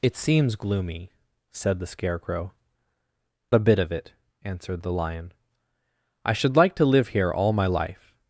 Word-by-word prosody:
"It 130 -2 +1
seems 150 -7 +2
gloomy," 95 -4 -5 0.4
said 95 -2 -2
the 90 - -7
Scarecrow. 85 0 -6 1.0
"A - - +8
bit 110 -1 +5
of 90 -4 -1
it," - - -8 0.3
answered 90 -2 -8
the 90 - -5
Lion. 85 0 -5 0.9
"I 115 - +2
should 130 +6 0
like 180 +3 +7
to 155 - +4
live 135 -4 +4
here 100 -6 0
all 100 +5 +1
my 100 -2 +1
life. 85 -3 -4
95 Hz, 160 wpm, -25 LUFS, 90-115 Hz, 1.0 s, A